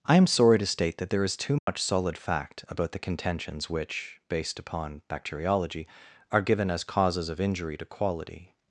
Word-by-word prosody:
I 145 - +6
am 185 +1 +11
sorry 115 -9 +8
to 100 - -2
state 85 -3 0
that 90 +1 -6
there 100 -1 +2
is 95 0 0
too 140 - 0
much 145 - -2
solid 90 -4 +1
fact - - -4
about - - -3
the - - -6
contentions 85 -3 -4
which, 80 -2 -5
based 80 -2 -2
upon 75 -3 -8
bacteriology, 85 0 -2 0.4
are 110 - +5
given 105 -2 +2
as 85 - -2
causes 90 -4 +1
of 80 - -7
injury 90 -6 -2
to - - -10
quality... 90 -2 -5
90 Hz, 185 wpm, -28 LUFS, 80-100 Hz, 0.4 s, am